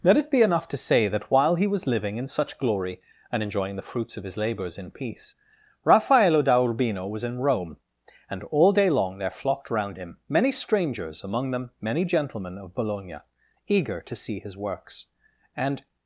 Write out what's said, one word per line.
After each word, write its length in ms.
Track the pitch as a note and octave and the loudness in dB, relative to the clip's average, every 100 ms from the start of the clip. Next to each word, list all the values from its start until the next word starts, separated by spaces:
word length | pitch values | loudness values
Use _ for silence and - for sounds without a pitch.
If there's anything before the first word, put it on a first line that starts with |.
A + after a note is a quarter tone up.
Let 140 | F3 B3+ | 6 4
it 140 | C#4+ | 4
be 100 | C4 | 4
enough 260 | A3 E3+ - | 4 2 -2
to 80 | C#3 | -4
say 300 | - C3 G#2 | 2 4 4
that 220 | G#2 - | -2 2
while 260 | C3+ D3 | 2 4
he 120 | F3 G3+ | 2 0
was 180 | G3 | 0
living 320 | C#3 A2+ G2+ G#2+ | 0 -2 -2 -6
in 100 | C3+ | -4
such 300 | - D3 - | -2 -4 -2
glory 440 | B2+ G2+ F#2 - _ _ _ | 0 0 -2 -6 _ _ _
and 120 | A2+ | -4
enjoying 320 | G#2 G2+ F#2+ | -2 -2 -2
the 120 | G2 - | -6 -6
fruits 300 | B2 A2+ - | -6 -4 -6
of 60 | |
his 140 | F#2+ G2 | -6 -4
labours 400 | G#2+ A2+ F2+ E2+ | -4 -2 -6 -8
in 140 | F2+ | -12
peace, 440 | - A#2+ - - - _ _ _ _ | -8 -10 -8 -10 -12 _ _ _ _
Raffaello 580 | D3+ G#3 - C4 G3 D#3 | 4 4 6 4 6 4
da 220 | C3+ B2 | 4 4
Urbino 440 | B2 A2+ A#2+ F#2+ F#2+ | 4 0 -2 -2 -4
was 160 | G#2+ | -4
in 160 | A#2+ B2 | -4 -2
Rome, 380 | C#3 A2+ E2+ D2 _ _ _ _ _ | 0 0 -2 -12 _ _ _ _ _
and 140 | F#2+ | -10
all 260 | - D3 F3+ | -4 4 6
day 180 | G3+ G3 | 6 4
long 300 | C3+ F#2 F#2+ | 2 0 -2
there 100 | F#2+ | -6
flocked 400 | - C3+ - - | -2 -2 -2 -2
round 280 | A2+ G2+ F2+ | -2 -2 -8
him 200 | F2 - _ | -12 -14 _
many 240 | D3+ C4 | 2 2
strangers, 720 | C4+ - G#3 E3 A2+ D#2+ D#2 | 0 0 0 0 -4 -6 -6
among 280 | F#2+ A2+ C3+ | -4 -4 -2
them 200 | B2+ B2+ _ | -4 -6 _
many 240 | G#2+ C#3 | -2 -2
gentlemen 540 | F3+ E3+ C#3+ A2 F#2 F#2+ | 0 0 0 -6 -8 -10
of 180 | F#2 | -8
Bologna, 420 | G#2+ A2 G2+ F#2 D#2 _ _ _ _ - | -4 -4 -4 -8 -14 _ _ _ _ -2
eager 340 | G3+ A#2+ F2 | 0 0 -6
to 140 | - | -6
see 240 | - - G2+ | -6 -4 -6
his 180 | G#2 F#2 | -8 -8
works. 500 | G2+ F2+ - - - _ _ _ _ | -6 -6 -10 -14 -14 _ _ _ _
And 280 | - C3+ C#3 _ _ | -6 -4 -4 _ _